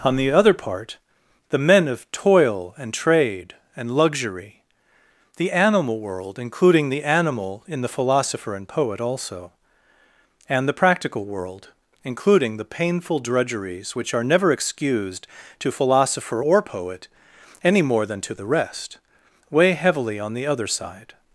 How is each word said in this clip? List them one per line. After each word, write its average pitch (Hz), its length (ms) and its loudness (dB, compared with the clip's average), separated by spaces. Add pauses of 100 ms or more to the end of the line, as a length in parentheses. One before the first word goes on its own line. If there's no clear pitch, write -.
On 131 120 2
the 135 160 0
other 196 240 6
part, 101 420 -10 (540)
the 139 80 0
men 170 280 6
of 123 240 -8
toil 113 640 2
and 127 160 -10
trade 113 600 0 (240)
and 120 180 -6
luxury, 131 680 -2 (760)
the 185 140 -2
animal 180 480 2
world, 95 400 -8
including 147 500 4
the 143 140 -4
animal 139 640 -2
in 151 140 -8
the 123 140 -6
philosopher 131 600 0
and 98 120 -12
poet 113 320 -2
also, 113 520 -8 (1000)
and 131 180 0
the 143 140 -2
practical 175 440 0
world, 95 440 -10 (340)
including 131 540 2
the 107 160 -10
painful 170 460 -2
drudgeries 120 760 -4
which 120 200 -6
are 120 100 0
never 170 300 4
excused 113 760 -4 (320)
to 135 140 -2
philosopher 131 720 2
or 175 200 4
poet 92 460 -12 (560)
any 190 180 4
more 117 240 2
than 101 140 -8
to - 140 -8
the 98 120 -10
rest, - 520 -4 (520)
weigh 175 220 4
heavily 151 480 0
on 107 140 -6
the 123 120 -6
other 127 220 -2
side. - 460 -10 (220)